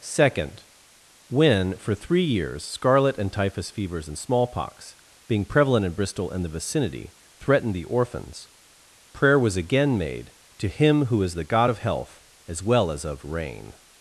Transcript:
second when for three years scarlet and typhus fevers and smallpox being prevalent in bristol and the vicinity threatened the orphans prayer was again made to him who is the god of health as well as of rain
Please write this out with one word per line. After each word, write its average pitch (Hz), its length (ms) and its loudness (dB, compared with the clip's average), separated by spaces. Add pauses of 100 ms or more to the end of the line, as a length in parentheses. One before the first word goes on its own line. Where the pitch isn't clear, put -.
second 101 600 0 (640)
when 117 500 4
for - 160 -4
three 175 300 0
years 87 420 -2
scarlet 135 540 2
and 95 120 -2
typhus 98 380 -4
fevers 87 380 -6
and 76 100 -10
smallpox - 800 -4 (320)
being 104 180 0
prevalent 131 400 4
in 87 80 -2
bristol 95 380 -4
and 92 120 -4
the 85 60 -4
vicinity 78 640 -4 (240)
threatened 117 380 0
the 85 80 -4
orphans - 680 -4 (640)
prayer 143 240 4
was 113 200 2
again 127 420 2
made 62 320 -6 (260)
to 101 120 -2
him 147 360 4
who 110 160 2
is 90 120 0
the 82 100 -6
god 117 260 2
of 120 120 0
health 76 420 -4 (260)
as 85 160 -8
well 104 280 2
as 76 160 -6
of 71 180 -8
rain 65 480 -8 (280)